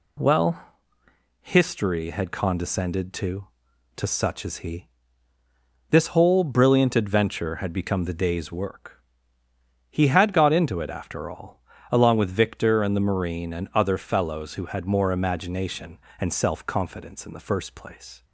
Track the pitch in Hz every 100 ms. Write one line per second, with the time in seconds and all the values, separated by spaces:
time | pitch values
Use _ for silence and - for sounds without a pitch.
0 | _ - 135 156 170 165 - _ _ _
1 | _ _ _ _ - 180 170 - 98 85
2 | 82 90 92 - - 87 87 - 90 92
3 | 92 - 95 95 101 _ _ _ _ -
4 | 101 - 90 - 82 - 87 85 _ _
5 | _ _ _ _ _ _ _ _ _ 160
6 | - 165 175 185 165 123 131 135 131 117
7 | 104 104 101 - 82 82 90 87 - 98
8 | 85 85 90 85 80 85 95 - - -
9 | _ _ _ _ _ _ _ _ _ -
10 | 143 160 208 180 151 160 165 90 78 80
11 | - 80 80 85 - _ _ - - 123
12 | 120 113 95 95 110 - 113 110 101 101
13 | 101 95 87 85 85 82 98 107 98 92
14 | - 101 85 78 78 - 87 98 87 101
15 | 95 92 92 87 85 92 95 - 82 82
16 | _ - 90 - 104 80 - 104 87 -
17 | - - - - - 98 - - - -
18 | - - _